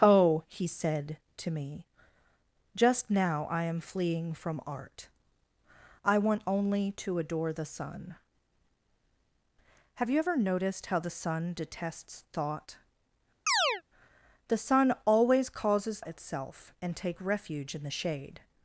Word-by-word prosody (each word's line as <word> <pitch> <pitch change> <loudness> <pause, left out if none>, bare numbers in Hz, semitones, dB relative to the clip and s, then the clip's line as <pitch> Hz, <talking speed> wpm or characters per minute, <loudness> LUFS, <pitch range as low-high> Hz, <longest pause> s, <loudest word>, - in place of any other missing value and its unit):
'Oh,' 180 -6 +9
he 195 0 -5
said 155 -2 -3 0.2
to 175 - -4
me, 150 +1 -7 0.9
'just 245 -1 +4
now 175 -7 +2
I 170 0 0
am 165 0 -2
fleeing 165 -1 -2
from 160 -2 -6
art. 140 -2 -11 0.9
I 200 +1 +5
want 215 +1 +3
only 200 +1 +1
to 190 -3 -3
adore 160 0 -2
the 160 0 -5
sun. 150 - -10 1.8
Have 245 -1 -1
you 280 - +3
ever 345 +3 +2
noticed 190 -4 0
how 180 - +1
the 175 +1 -6
sun 170 +1 -3
detests 165 0 -8
thought? 150 -1 -5 1.7
The 230 - +2
sun 265 +3 +5
always 245 +4 +6
causes 210 0 0
itself 145 -4 -10
and 175 -1 -3
take 175 0 -5
refuge 185 -8 -3
in 155 -2 -8
the 145 - -6
shade. 145 -1 -5
175 Hz, 125 wpm, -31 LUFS, 160-205 Hz, 1.8 s, Oh